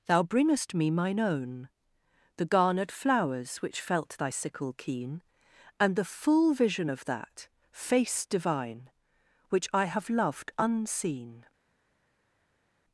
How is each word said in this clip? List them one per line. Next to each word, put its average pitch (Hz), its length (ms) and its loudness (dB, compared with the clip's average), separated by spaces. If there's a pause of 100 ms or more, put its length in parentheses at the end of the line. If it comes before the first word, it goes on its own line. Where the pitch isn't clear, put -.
Thou 175 160 4
bringest 262 500 2
me 156 160 2
mine 180 300 0
own, 131 500 -2 (680)
The 175 80 0
garnered 185 460 4
flowers 143 640 0
which - 240 -6
felt - 360 -2
thy 135 140 -2
sickle 135 440 -6
keen, 135 480 -6 (580)
And 196 160 4
the 202 80 0
full 311 500 4
vision 190 360 2
of 135 180 -6
that - 420 -8 (240)
Face - 540 0
divine, 135 640 -4 (580)
Which 190 240 0
I 196 140 2
have 175 220 -4
loved 226 500 0
unseen. 156 880 -2 (1500)